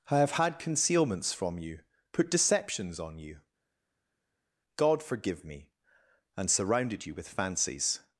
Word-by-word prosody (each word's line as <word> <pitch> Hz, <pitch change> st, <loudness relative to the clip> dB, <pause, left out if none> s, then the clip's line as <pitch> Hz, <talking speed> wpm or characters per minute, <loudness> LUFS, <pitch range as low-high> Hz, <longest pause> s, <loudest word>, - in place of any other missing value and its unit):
I 145 Hz, -, +3 dB
have 145 Hz, 0 st, +4 dB
had 165 Hz, 0 st, +1 dB
concealments 155 Hz, -, +2 dB
from 85 Hz, 0 st, -5 dB
you, 80 Hz, -1 st, -11 dB, 0.3 s
put 170 Hz, 0 st, 0 dB
deceptions 175 Hz, -, +2 dB
on 80 Hz, 0 st, -10 dB
you, 75 Hz, -1 st, -16 dB, 1.4 s
God 155 Hz, +1 st, +3 dB
forgive 100 Hz, -, -6 dB
me! 75 Hz, -2 st, -17 dB, 0.6 s
and 95 Hz, -1 st, -4 dB
surrounded 115 Hz, +1 st, +2 dB
you -, -, -10 dB
with -, -, -12 dB
fancies." 90 Hz, -7 st, -1 dB
100 Hz, 130 wpm, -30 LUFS, -, 1.4 s, have